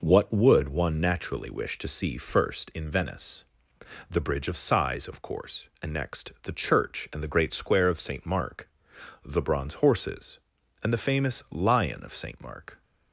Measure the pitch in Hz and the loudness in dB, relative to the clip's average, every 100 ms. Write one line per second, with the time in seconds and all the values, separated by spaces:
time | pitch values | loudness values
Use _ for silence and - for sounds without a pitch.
0 | 80 95 101 104 123 80 69 73 87 78 | 8 6 6 4 6 6 4 2 2 2
1 | 90 90 - 58 55 50 55 - - - | 0 0 -4 -6 -6 -6 -6 -6 -2 0
2 | 87 62 - 107 71 - - 82 78 92 | -2 -4 2 2 2 -4 -8 -8 -2 -2
3 | 78 - - - _ _ _ _ - - | -2 -6 -8 -8 _ _ _ _ -20 -18
4 | - 87 78 71 - 87 - 110 67 65 | -2 -2 0 -2 -2 0 2 4 2 -2
5 | - - - - - - - _ 78 78 | -6 -8 -10 -10 -8 -12 -14 _ -6 -4
6 | 60 - - - - - - 143 - - | -4 -6 -6 -10 -10 -4 2 2 2 -8
7 | - 76 76 82 80 - - 98 90 85 | -8 -8 0 0 2 0 2 2 2 2
8 | - 67 82 92 55 - - _ _ - | -2 -4 -2 -2 -2 -10 -20 _ _ -20
9 | - - 69 78 71 71 69 - 147 117 | -20 -16 -2 0 2 -2 -2 4 4 4
10 | - - - - _ _ _ _ 117 117 | 0 -6 -12 -14 _ _ _ _ -2 0
11 | - 135 135 - - 80 101 123 78 50 | 0 0 0 -2 -6 0 2 4 2 -4
12 | - - - - 58 50 - - _ _ | -8 -8 -8 -10 -14 -14 -16 -20 _ _
13 | _ | _